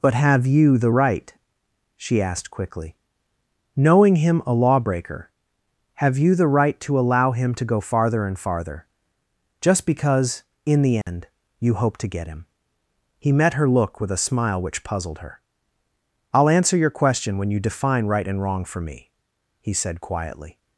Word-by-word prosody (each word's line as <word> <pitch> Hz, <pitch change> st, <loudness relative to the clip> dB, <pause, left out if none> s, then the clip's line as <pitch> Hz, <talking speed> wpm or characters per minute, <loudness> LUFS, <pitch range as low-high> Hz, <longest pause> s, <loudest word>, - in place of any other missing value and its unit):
"But 135 Hz, -3 st, +3 dB
have 140 Hz, -1 st, +3 dB
you 140 Hz, -2 st, +5 dB
the 115 Hz, 0 st, +1 dB
right?" 130 Hz, +2 st, +1 dB, 0.6 s
she 110 Hz, -4 st, -1 dB
asked 90 Hz, -2 st, -6 dB
quickly. 80 Hz, +1 st, -10 dB, 0.8 s
"Knowing 180 Hz, +7 st, +6 dB
him 165 Hz, +1 st, +2 dB
a 125 Hz, -, -1 dB
lawbreaker, 120 Hz, -7 st, 0 dB, 0.7 s
have 140 Hz, -2 st, 0 dB
you 175 Hz, +6 st, +3 dB
the 180 Hz, -3 st, +3 dB
right 145 Hz, 0 st, +2 dB
to 140 Hz, -2 st, -2 dB
allow 125 Hz, +1 st, +2 dB
him 125 Hz, +1 st, -2 dB
to 125 Hz, -, -6 dB
go 115 Hz, -2 st, -2 dB
farther 115 Hz, 0 st, -1 dB
and 95 Hz, -1 st, -6 dB
farther, 80 Hz, -4 st, -7 dB, 0.7 s
just 185 Hz, +2 st, +3 dB
because 140 Hz, -6 st, -1 dB, 0.2 s
in 150 Hz, -1 st, +3 dB
the 125 Hz, -4 st, +2 dB
end 90 Hz, -4 st, -8 dB, 0.3 s
you 120 Hz, -1 st, 0 dB
hope 115 Hz, -1 st, -2 dB
to 115 Hz, -, -6 dB
get 85 Hz, -4 st, -9 dB
him?" 80 Hz, +2 st, -16 dB, 0.7 s
He 145 Hz, -, 0 dB
met 160 Hz, +4 st, +3 dB
her 145 Hz, -2 st, +1 dB
look 125 Hz, -6 st, +1 dB
with 100 Hz, -2 st, -5 dB
a 90 Hz, +3 st, 0 dB
smile 115 Hz, -8 st, -2 dB
which 95 Hz, -, -7 dB
puzzled 90 Hz, -7 st, -7 dB
her. -, -, -17 dB, 0.9 s
"I'll 140 Hz, +4 st, +5 dB
answer 180 Hz, +3 st, +4 dB
your 155 Hz, -3 st, +2 dB
question 125 Hz, -8 st, -1 dB
when 100 Hz, +1 st, -4 dB
you 105 Hz, -, -2 dB
define 120 Hz, +2 st, -2 dB
right 105 Hz, -2 st, -1 dB
and 95 Hz, 0 st, -5 dB
wrong 95 Hz, -1 st, -4 dB
for 90 Hz, -, -10 dB
me," 75 Hz, -7 st, -13 dB, 0.5 s
he 105 Hz, -, -7 dB
said 85 Hz, -2 st, -3 dB
quietly. 85 Hz, -3 st, -10 dB
120 Hz, 170 wpm, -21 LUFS, 95-140 Hz, 0.9 s, Knowing